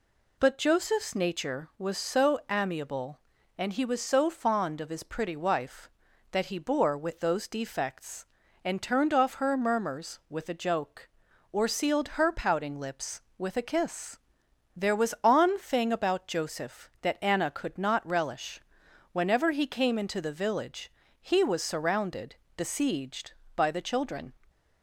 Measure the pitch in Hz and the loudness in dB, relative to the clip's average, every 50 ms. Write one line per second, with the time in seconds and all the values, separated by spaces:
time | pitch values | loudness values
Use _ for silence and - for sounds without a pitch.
0 | _ _ _ _ _ _ _ _ 269 269 262 - - 302 320 359 - - 440 427 | _ _ _ _ _ _ _ _ 2 2 2 2 2 2 2 2 2 0 -2 -2
1 | - - - 208 180 175 170 - - 147 127 135 156 - _ _ 190 190 196 - | -2 -4 -2 -2 0 0 -2 -4 -6 -6 -6 -6 -8 -14 _ _ -4 -4 -4 -4
2 | - - - 254 269 294 294 - - - 202 208 202 190 175 156 143 139 143 135 | -6 -2 2 4 4 4 2 0 -2 -4 -2 -2 -2 -2 -4 -6 -6 -6 -6 -6
3 | 127 139 151 _ _ _ _ _ _ _ _ - - 202 185 214 262 226 247 240 | -6 -8 -12 _ _ _ _ _ _ _ _ -6 -4 -4 -2 -2 -2 -2 -2 -4
4 | - - - 262 302 330 320 - - 240 220 208 190 160 156 151 156 151 165 160 | 0 2 4 4 4 4 -2 0 0 2 2 2 0 -2 -4 -6 -6 -8 -8 -10
5 | - _ - - 226 185 160 147 160 190 185 135 123 131 - - - - _ _ | -10 _ -4 -4 -4 -4 -4 -2 0 2 2 2 0 -6 -14 -20 -20 -20 _ _
6 | _ _ _ _ _ _ - 185 190 - 202 175 156 - 277 302 214 147 147 143 | _ _ _ _ _ _ -2 -2 -2 -2 -6 -8 -2 0 2 4 4 4 2 0
7 | 151 165 - _ 170 165 170 208 - - - 220 226 - - - 139 131 - - | -4 -6 -4 _ 0 0 0 0 -2 -6 -4 -6 -6 -4 -2 -2 -2 -2 -4 -12
8 | - - - - - _ _ _ _ _ _ _ _ 180 190 185 - - 240 262 | -18 -16 -16 -16 -18 _ _ _ _ _ _ _ _ -4 -4 -4 -2 0 2 2
9 | 294 302 302 262 262 262 - - 269 269 277 262 240 233 233 226 202 156 131 147 | 2 4 4 4 4 4 0 -2 0 0 2 2 2 2 2 2 0 -2 -4 -6
10 | 165 - - - _ _ 151 160 156 - 170 165 - 180 175 156 143 _ _ - | -10 -12 -16 -16 _ _ -8 -6 -6 -6 -8 -4 0 0 0 0 -2 _ _ -20
11 | - _ _ _ _ _ _ _ _ _ - 202 220 226 - - 302 294 294 294 | -20 _ _ _ _ _ _ _ _ _ 0 0 2 2 0 0 2 2 2 2
12 | 294 - - - 311 330 330 - - 202 170 151 147 143 143 143 143 135 139 _ | 0 -2 2 2 2 2 2 0 2 2 2 2 0 -4 -6 -6 -8 -8 -8 _
13 | - - - - _ _ _ - 185 190 - 247 240 - - 330 339 - - - | -10 -10 -10 -12 _ _ _ -6 -6 -2 -2 -4 -4 0 0 0 0 0 -4 -12
14 | - - - _ _ _ _ _ _ _ _ _ _ _ _ 175 185 208 208 208 | -14 -14 -16 _ _ _ _ _ _ _ _ _ _ _ _ -2 0 2 4 4
15 | 226 226 - _ - 226 254 302 339 359 392 381 - - - 240 233 233 233 220 | 2 0 0 _ 4 6 8 8 6 4 2 -2 -2 -2 0 0 2 2 0 0
16 | 214 185 185 185 _ - - 165 156 156 - - 139 123 - - - - _ _ | 0 0 0 -2 _ -4 -2 -2 -2 -2 -6 -8 -8 -10 -10 -18 -20 -20 _ _
17 | - 180 170 - - 202 202 196 175 143 - - - 160 - - 190 208 220 226 | -2 -2 -2 0 2 2 2 2 2 0 -2 -6 -8 -8 -6 -2 0 2 0 0
18 | - 160 180 175 156 135 120 - - - - - _ _ _ _ _ _ - - | 0 0 0 0 0 0 -4 -10 -12 -14 -14 -16 _ _ _ _ _ _ -20 -20
19 | _ _ _ 180 175 185 214 247 311 330 302 277 302 254 - 226 262 247 233 220 | _ _ _ 0 2 4 4 4 4 2 2 0 -2 -2 0 0 0 2 2 0
20 | 208 190 - 202 156 156 147 156 196 214 214 160 117 127 - - - - _ _ | -4 -4 -6 -4 -6 -6 -4 -2 -2 0 0 -2 -4 -6 -10 -14 -16 -16 _ _
21 | _ _ _ _ _ - 330 381 381 254 180 160 - - - 156 151 165 190 214 | _ _ _ _ _ 2 4 4 4 4 2 0 0 -4 -4 0 0 2 2 2
22 | 208 185 - 98 - 151 - _ _ _ _ - 170 - - - 285 277 190 139 | 0 -2 -4 -8 -10 -10 -16 _ _ _ _ -6 -6 -6 -2 0 0 0 0 -2
23 | 135 131 - - - - - - - - - - 160 156 156 175 - - - 254 | -4 -8 -12 -14 -14 -16 -20 -20 -20 -10 0 2 2 2 2 -2 -4 -2 -2 -2
24 | 285 254 156 139 160 - - _ - _ _ _ _ _ _ _ | -2 -2 -6 -10 -10 -12 -16 _ -20 _ _ _ _ _ _ _